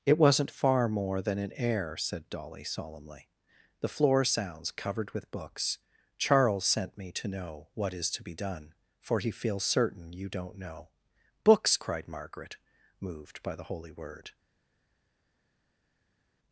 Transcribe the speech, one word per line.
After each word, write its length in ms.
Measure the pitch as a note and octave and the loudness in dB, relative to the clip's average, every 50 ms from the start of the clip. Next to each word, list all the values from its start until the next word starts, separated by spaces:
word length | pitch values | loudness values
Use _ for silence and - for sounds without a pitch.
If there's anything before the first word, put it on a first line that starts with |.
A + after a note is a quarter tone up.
| _ | _
"It 120 | C#3 D3+ | 6 6
wasn't 320 | E3+ D#3+ C#3+ C3+ - C#3+ - | 8 8 8 8 6 2 -2
far 400 | - - - C3+ C3 B2+ A#2+ A2 | -2 2 4 4 6 6 4 2
more 320 | G#2+ G#2 G2 F#2+ F#2+ F#2+ | 2 0 0 0 0 0
than 160 | F#2+ G#2+ G2 | 0 0 0
an 140 | G2+ G2+ G2+ - | 0 -2 -4 -4
air," 420 | - B2 A#2+ A#2 G#2 F2 D#2+ D#2 | -2 0 0 2 0 0 -2 -4
said 340 | - - - - E2+ D#2 _ | -6 -6 -4 -6 -6 -6 _
Dolly 340 | - E2 D2+ D#2 D#2+ D#2+ D#2 | -8 -8 -8 -10 -10 -10 -8
solemnly. 680 | - - - E2 D#2 D#2 D2+ D2 D2+ D2 C#2+ - _ _ _ _ _ _ _ _ _ _ _ | -8 -8 -8 -8 -8 -12 -12 -12 -14 -14 -16 -16 _ _ _ _ _ _ _ _ _ _ _
"The 60 | - | -4
floor 380 | A2+ - - D3+ C#3 C3 C3+ C3 | -4 2 4 4 6 6 4 4
sounds 460 | - - A#2 G2+ F2+ D#2+ D#2 E2 - | 2 0 0 -2 -6 -8 -10 -10 -10
covered 400 | - - - G2+ G2 A2+ G#2+ - | -8 -4 -6 -4 -2 -2 -4 -4
with 180 | - G#2+ F2 _ | -6 -8 -8 _
books. 460 | - F#2 D#2+ - _ - - - - - _ _ _ _ _ _ _ | -8 -8 -8 -10 _ -4 -4 -4 -4 -6 _ _ _ _ _ _ _
Charles 480 | _ - - C#3+ C3+ C3 A2+ G2+ G2 - | _ 2 4 6 6 6 4 2 2 0
sent 320 | - - A#2 F#2+ F2+ _ | 0 2 0 0 -4 _
me 140 | - G2 F2+ - | -12 -12 -8 -8
to 140 | - - | -6 -4
know 400 | G#2 F#2+ G2 F#2 E2+ D#2 D2 D#2+ _ _ | -4 -4 -4 -6 -8 -10 -12 -14 _ _
what 180 | A2+ G#2 F#2+ F2+ | -4 -4 -2 -2
is 160 | F2+ E2 - | -4 -4 -4
to 120 | - - G2+ | -4 -6 -8
be 100 | F2+ E2+ | -12 -8
done, 400 | - G2+ G2 F#2 D#2+ D2+ D2+ _ _ _ _ _ _ | -6 -4 -4 -4 -6 -10 -16 _ _ _ _ _ _
for 200 | _ - B2 G#2 | _ 0 0 2
he 120 | G2 A#2+ | 2 -2
feels 320 | G#2+ - - A2+ G2+ G2 - | -4 -2 -2 -2 -2 0 -2
certain 480 | - - C3 A#2+ G#2 - F2 E2+ E2+ E2+ | 2 2 2 2 2 0 -8 -12 -12 -8
you 140 | F2+ G2 | -8 -8
don't 300 | G2 - F#2 F2+ F#2 - | -6 -4 -6 -6 -6 -10
know." 320 | G2 F#2+ E2+ D#2+ D#2+ D#2 - _ _ _ _ _ _ _ _ _ _ _ | -10 -10 -10 -10 -12 -16 -18 _ _ _ _ _ _ _ _ _ _ _
"Books!" 340 | G#3 A3 - - - - | 8 8 8 6 0 0
cried 300 | - - - E2+ E2 - | 0 0 -2 -2 -2 -4
Margaret, 500 | - E2 D2 D2+ D#2+ - - D2+ - - - _ _ _ _ _ _ _ _ | -6 -8 -8 -8 -8 -10 -12 -10 -12 -14 -18 _ _ _ _ _ _ _ _
moved 440 | G2 F#2 E2 D2+ D2+ - - - - | -8 -6 -6 -8 -12 -16 -18 -8 -6
by 120 | F#2+ E2 | -6 -6
the 100 | D#2+ E2+ | -6 -6
holy 260 | - G2 E2 D#2+ E2 | -8 -8 -8 -8 -14
word. 400 | D#2+ E2+ D#2+ D2 D2+ - - - _ _ _ _ _ _ _ _ _ _ _ _ _ _ _ _ _ _ _ _ _ _ _ _ _ _ _ _ _ _ _ _ _ _ _ _ _ _ _ _ _ _ _ _ | -12 -10 -10 -10 -10 -12 -16 -18 _ _ _ _ _ _ _ _ _ _ _ _ _ _ _ _ _ _ _ _ _ _ _ _ _ _ _ _ _ _ _ _ _ _ _ _ _ _ _ _ _ _ _ _